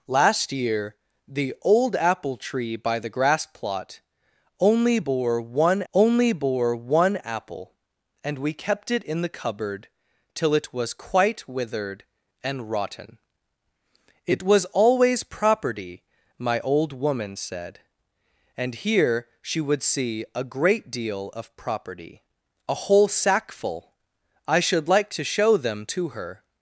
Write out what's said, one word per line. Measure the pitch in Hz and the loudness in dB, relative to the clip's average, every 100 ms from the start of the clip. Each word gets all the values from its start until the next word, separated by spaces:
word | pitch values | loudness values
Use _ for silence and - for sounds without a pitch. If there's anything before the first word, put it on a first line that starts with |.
| - | 0
Last | 131 175 214 - | 4 4 2 -4
year | 135 120 107 104 _ _ _ _ | -2 0 -2 -4 _ _ _ _
the | 139 135 - | -4 -4 -2
old | 180 220 254 | 4 4 4
apple | 180 170 185 143 127 | 2 0 0 -4 -6
tree | - 131 117 | -6 -4 -4
by | 113 117 117 | -2 -2 -2
the | 110 | -4
grass | 127 131 156 | 0 2 2
plot | - - 107 95 90 - _ _ _ _ _ _ | 0 -8 -6 -6 -8 -20 _ _ _ _ _ _
only | 196 233 233 233 | 2 4 2 2
bore | 139 131 123 117 | 0 -2 0 -2
one | 117 127 165 196 185 | -2 2 2 2 0
only | 185 220 240 240 | 4 4 4 2
bore | 170 135 127 120 | 2 -2 0 0
one | 120 120 156 185 202 | -2 0 4 4 0
apple, | 113 113 - - - _ _ _ _ _ | -6 -8 -8 -14 -14 _ _ _ _ _
and | 147 139 | -8 -4
we | 147 | -4
kept | 160 - - - | -4 -4 -4 -2
it | 240 | -4
in | 147 160 | -2 -4
the | 170 | -4
cupboard | - 120 104 104 101 - _ _ _ _ | -4 -8 -6 -6 -8 -14 _ _ _ _
till | - 160 | -2 2
it | 151 - | 2 -2
was | 123 117 | -6 -6
quite | - - 185 202 220 - | -8 -2 2 2 -2 -8
withered | 131 117 107 101 98 _ _ _ _ | -6 -4 -4 -6 -10 _ _ _ _
and | 135 135 110 | -8 -6 -4
rotten. | 107 98 - - 120 _ _ _ _ _ _ _ _ _ _ - | -4 -4 -8 -18 -20 _ _ _ _ _ _ _ _ _ _ -4
It | 180 | -2
was | 185 202 175 | 4 4 4
always | 190 226 254 247 247 | 4 4 6 4 2
property, | - - 214 220 131 107 90 87 _ _ _ _ | -6 0 2 2 -2 -6 -10 -14 _ _ _ _
my | 123 117 | -2 -2
old | 127 143 160 | 2 0 0
woman | 131 147 131 104 98 | -2 -2 -2 -6 -8
said; | - 90 87 - _ _ _ _ _ _ _ - | -10 -10 -10 -16 _ _ _ _ _ _ _ -8
and | 127 117 | -6 -4
here | 208 220 139 117 - _ | 0 2 2 0 -4 _
she | - 160 | -6 -4
would | 143 143 | 0 0
see | - - 123 110 107 | 0 -2 -2 -6 -6
a | - | -8
great | 131 131 170 226 - | -8 0 2 0 -4
deal | 123 110 98 98 | -6 -4 -4 -8
of | 113 - - | -10 -14 -10
property | - 107 - 90 82 - _ _ _ _ - | -6 -6 -6 -14 -16 -20 _ _ _ _ -6
a | |
whole | 139 - 202 202 | -6 4 4 6
sackful; | - 202 196 - - 104 85 _ _ _ _ _ _ - | 2 2 0 -4 -8 -6 -6 _ _ _ _ _ _ 0
I | 165 | 0
should | 175 170 151 | 2 0 4
like | 196 208 | 2 2
to | - | -6
show | 143 - 214 208 | -4 2 4 4
them | 123 104 104 | 0 -6 -6
to | - 170 | -6 -6
her." | 110 87 92 _ _ | -8 -12 -12 _ _